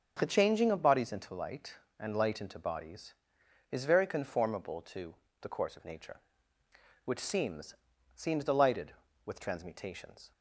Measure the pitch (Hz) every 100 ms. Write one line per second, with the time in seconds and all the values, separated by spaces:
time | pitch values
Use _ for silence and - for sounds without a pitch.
0 | _ - 151 - 202 220 233 190 151 135
1 | 113 101 - 92 80 110 - - _ _
2 | 107 107 110 104 98 82 85 78 80 98
3 | - _ _ _ _ _ _ 131 139 175
4 | 190 156 135 131 110 101 82 82 - 95
5 | 85 - _ _ - - 80 - - 80
6 | - - _ _ _ _ _ - - _
7 | - 123 - 196 123 78 - - _ _
8 | _ - 170 156 139 139 135 104 - -
9 | _ _ - - - 87 90 - 98 87
10 | - - - _